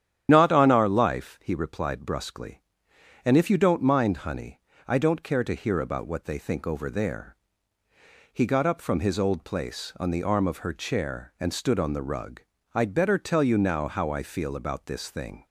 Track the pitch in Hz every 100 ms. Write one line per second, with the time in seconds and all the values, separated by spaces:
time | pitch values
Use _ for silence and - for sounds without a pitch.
0 | _ _ - 151 165 156 135 120 107 101
1 | 107 64 - - - 78 76 - 76 65
2 | 80 71 - - 57 - _ _ _ _
3 | - - 127 139 170 190 185 170 131 139
4 | 113 90 80 64 58 - _ _ - 131
5 | 156 165 - 135 117 - 113 90 64 67
6 | 57 82 - 73 - 78 85 76 69 85
7 | 104 57 53 _ _ _ _ _ _ _
8 | - - _ - 117 135 160 165 - 90
9 | 98 92 98 90 - 95 64 - - -
10 | 90 85 95 104 95 82 90 80 - 117
11 | 71 62 62 _ 87 - - 101 78 71
12 | 67 67 53 62 _ _ _ 117 113 104
13 | 190 196 - 165 135 110 95 80 73 -
14 | 80 71 69 - 71 69 71 67 - 71
15 | - - 60 50 _